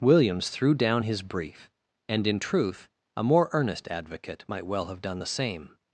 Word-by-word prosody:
Williams 125 - +6
threw 135 +3 +3
down 120 -4 +2
his 110 -3 -2
brief; 90 -5 -8 0.4
and, 110 -1 0
in 105 -1 +2
truth, - - -1 0.3
a - - -1
more 160 +8 +5
earnest 135 - -1
advocate 80 -2 -9
might 95 -4 -7
well 95 -1 -3
have 95 0 -11
done 95 -2 -6
the - - -8
same. 110 - -4
105 Hz, 180 wpm, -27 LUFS, 90-120 Hz, 0.4 s, Williams